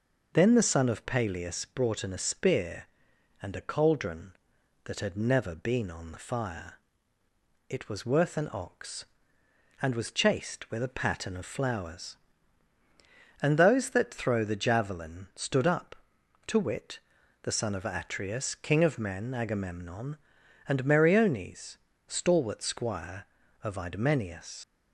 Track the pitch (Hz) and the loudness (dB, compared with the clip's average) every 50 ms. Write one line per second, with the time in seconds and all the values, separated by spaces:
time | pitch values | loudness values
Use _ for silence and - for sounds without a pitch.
0 | _ _ _ _ _ _ _ 151 180 220 240 240 - - - 147 131 123 110 - | _ _ _ _ _ _ _ 6 8 8 8 8 6 6 4 4 4 2 0 -2
1 | _ - - 127 117 104 92 90 87 87 - - - _ _ 135 127 113 107 - | _ -2 0 0 0 0 -2 -4 -6 -6 -6 -8 -10 _ _ 0 0 0 0 -2
2 | - 98 92 92 - - - _ - 190 170 117 87 82 85 85 - _ _ _ | -4 -6 -6 -4 -4 -6 -6 _ 4 4 4 4 0 -4 -8 -12 -14 _ _ _
3 | _ _ _ _ _ _ _ _ - 104 - - - - - 151 151 160 160 - | _ _ _ _ _ _ _ _ -10 -10 -10 -8 -10 -4 0 2 4 4 4 2
4 | - 90 82 80 92 98 - _ _ _ _ _ _ _ _ _ _ - 98 - | -2 -6 -6 -8 -12 -16 -20 _ _ _ _ _ _ _ _ _ _ -10 -8 -6
5 | 104 101 90 104 110 120 135 131 104 92 82 82 _ 117 123 127 110 90 82 80 | -6 -6 -4 -2 2 2 2 2 2 -2 -10 -6 _ -2 0 0 -2 -4 -8 -10
6 | 82 82 80 - - - 123 120 110 95 82 - - 90 - _ _ _ _ _ | -12 -12 -14 -14 -8 -6 -4 -4 -4 -4 -6 -10 -12 -14 -18 _ _ _ _ _
7 | _ _ _ _ _ _ _ _ _ _ _ _ _ _ 131 127 - - 110 95 | _ _ _ _ _ _ _ _ _ _ _ _ _ _ -8 -8 -6 -8 -10 -8
8 | - 117 131 156 175 - - 165 151 - - 98 87 - _ _ - - - - | -2 2 2 2 2 2 -2 -6 -6 -4 -6 -8 -10 -10 _ _ -16 -14 -14 -14
9 | - _ _ _ _ _ _ _ _ _ _ _ _ _ _ _ - 135 120 117 | -14 _ _ _ _ _ _ _ _ _ _ _ _ _ _ _ -2 -2 0 -2
10 | 110 - _ - - 214 - - - - - - - _ 113 113 127 131 _ - | -4 -4 _ 2 2 2 2 2 -6 -12 -14 -14 -10 _ -4 -4 -4 -4 _ -2
11 | - 110 85 - - 107 90 90 90 - - - 135 127 120 104 90 82 80 90 | 0 0 -2 -2 -6 -8 -8 -8 -10 -8 -4 -2 -2 -2 -2 -4 -6 -8 -12 -14
12 | - - - _ _ _ _ _ _ _ _ _ _ _ _ _ _ _ _ _ | -14 -16 -16 _ _ _ _ _ _ _ _ _ _ _ _ _ _ _ _ _
13 | _ _ _ - - _ _ - - 143 151 151 170 196 247 269 240 - - - | _ _ _ -20 -20 _ _ 0 2 2 6 8 8 8 8 6 2 2 0 0
14 | - - - - - 139 120 113 110 104 110 101 - 123 117 117 110 101 95 85 | 0 0 -6 -2 0 2 2 2 2 0 -2 0 2 4 4 4 2 0 -6 -8
15 | 82 80 82 90 98 - _ - - - - 135 127 170 175 - - _ - - | -8 -12 -12 -14 -16 -16 _ -12 -8 0 0 2 4 4 0 0 -4 _ -20 -20
16 | _ _ _ _ _ _ _ _ _ - - 220 180 113 117 - _ _ - - | _ _ _ _ _ _ _ _ _ 0 0 0 2 0 -4 -4 _ _ -18 -20
17 | _ _ _ _ _ _ _ _ - - - - - 107 101 95 90 107 90 87 | _ _ _ _ _ _ _ _ -6 -4 -4 -2 -2 -2 -4 -2 -4 -4 -4 -6
18 | 82 - - - 104 95 107 131 - - - _ - - 151 151 170 160 131 - | -6 -6 -8 -6 -6 -6 -6 -6 -6 -6 -8 _ 0 2 4 4 4 2 2 -2
19 | 107 101 92 95 107 123 131 120 117 104 107 101 95 92 87 87 87 85 87 101 | -6 -4 -4 -6 -6 -6 -4 -4 -2 -2 -2 -4 -4 -6 -8 -10 -10 -10 -10 -8
20 | 123 143 151 - _ _ _ _ _ _ - _ _ - 139 131 127 139 147 151 | -8 -10 -10 -12 _ _ _ _ _ _ -20 _ _ -2 -2 0 2 4 4 6
21 | 156 165 185 220 226 202 135 101 87 90 92 - - - - _ _ _ _ _ | 6 6 6 6 4 4 2 -2 -4 -10 -14 -16 -16 -16 -18 _ _ _ _ _
22 | _ _ - - - 175 180 170 131 107 92 - - - - - 120 117 101 82 | _ _ -8 -2 2 4 4 4 2 0 -4 -4 -6 -8 -6 -4 -4 -4 -2 -4
23 | 85 87 92 98 - _ _ _ _ _ _ _ - 110 92 95 87 87 87 95 | -6 -10 -12 -12 -14 _ _ _ _ _ _ _ -6 -6 -4 -4 -6 -6 -4 0
24 | 113 143 156 135 101 85 78 80 - - - - - _ _ _ _ _ | 0 2 2 0 -2 -4 -10 -12 -14 -16 -16 -16 -18 _ _ _ _ _